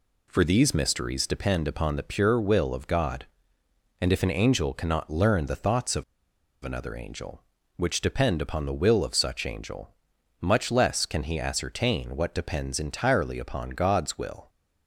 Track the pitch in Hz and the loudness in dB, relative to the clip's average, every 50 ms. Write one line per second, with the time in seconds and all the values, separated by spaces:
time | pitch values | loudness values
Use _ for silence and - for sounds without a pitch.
0 | _ _ _ _ _ _ - - 87 78 92 110 147 139 - 80 67 - - - | _ _ _ _ _ _ 2 2 4 6 6 4 4 4 2 0 0 0 -2 -2
1 | 62 60 65 67 - - 85 - - 101 98 82 76 76 - - 82 76 73 69 | -4 -6 -4 -4 -2 -4 -4 -2 0 0 0 2 0 -2 -2 -2 -2 0 0 -2
2 | - - - - 101 104 120 120 107 95 107 98 73 65 64 65 69 - 87 85 | -6 -6 0 2 2 4 4 2 2 2 2 2 2 0 -2 -6 -4 -2 0 0
3 | 80 69 64 65 - _ _ _ _ _ _ _ _ _ _ _ _ _ _ _ | 0 -2 -4 -8 -12 _ _ _ _ _ _ _ _ _ _ _ _ _ _ _
4 | 98 90 92 - - 92 - 85 107 131 131 - 76 69 69 - - 82 80 78 | 2 2 2 4 2 0 2 2 4 4 4 4 0 -2 -2 -2 -2 0 0 0
5 | - - 76 82 98 113 107 87 73 65 69 - - 101 113 123 - - - - | 0 -2 0 4 4 4 4 4 2 -2 -4 -2 0 0 0 0 0 -2 -4 -4
6 | 78 _ _ _ _ _ _ _ _ _ _ _ - 65 64 62 - - 55 60 | -6 _ _ _ _ _ _ _ _ _ _ _ -8 -6 -6 -6 -6 -8 -8 -8
7 | 58 50 - - - 50 - - _ _ _ _ _ _ _ - 87 85 - - | -10 -12 -12 -12 -12 -12 -14 -16 _ _ _ _ _ _ _ -2 -2 0 0 0
8 | - 95 - - 135 123 90 76 73 - - 78 73 69 67 69 82 107 117 104 | -2 0 2 2 2 2 2 0 -2 -2 -4 -4 -2 -2 -2 2 4 4 6 4
9 | 73 62 - - - 65 64 - - 64 55 53 53 - 50 50 52 - _ _ | 2 0 0 0 0 0 -4 -6 -6 -6 -8 -8 -10 -10 -12 -12 -12 -16 _ _
10 | _ _ _ _ _ _ _ _ - 87 107 117 - - 117 123 117 85 - - | _ _ _ _ _ _ _ _ 2 2 2 2 2 0 2 2 2 2 2 -2
11 | - - - 82 69 78 82 78 64 67 69 - - 65 - - 107 123 110 71 | -4 -2 -2 -4 -2 -2 -4 -2 -2 -2 -4 -4 -6 -6 -4 -2 0 0 0 -2
12 | 60 60 65 69 85 - _ 87 - - 85 73 67 67 65 - 78 73 - - | -4 -6 -2 -2 -2 -2 _ -6 -4 -4 -4 -4 -4 -4 -4 -4 -4 -6 -4 -2
13 | - 127 135 101 73 64 64 62 62 - - 64 60 64 64 - 87 95 101 92 | 0 2 2 2 2 -2 -4 -8 -8 -8 -8 -8 -8 -8 -2 0 2 2 2 2
14 | 73 - - - 64 - - - - _ _ _ _ _ _ _ _ | 0 -4 -8 -8 -8 -8 -8 -14 -18 _ _ _ _ _ _ _ _